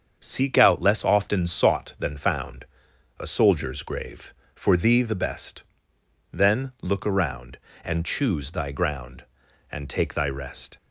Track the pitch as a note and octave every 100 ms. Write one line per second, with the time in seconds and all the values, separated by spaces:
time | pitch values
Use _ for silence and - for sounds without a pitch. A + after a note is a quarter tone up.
0 | _ _ - - C3+ B2+ G#2+ E2 F#2 G#2+
1 | - G2+ - G2 F2 - - D#2 - -
2 | D#2 C#2+ G2 D2 C2 C2 - _ _ _
3 | _ _ - - A2 D#2+ C#2 D#2 - C#2+
4 | C2 - - _ _ - G#2+ F2+ A2+ A#2+
5 | A#2 G2 C#2 C#2 - - _ _ _ _
6 | _ _ _ E2+ G2 A2+ C3+ _ F2+ G2
7 | G#2 F#2+ D#2+ B1 B1 - _ - - E2
8 | E2 - C#3 D#2+ C#2+ F2+ C#2+ C#2+ D#2+ C#2
9 | B1 B1 - _ _ _ _ D2 C#2 -
10 | D#2+ - C#2+ C2+ C2+ - - - _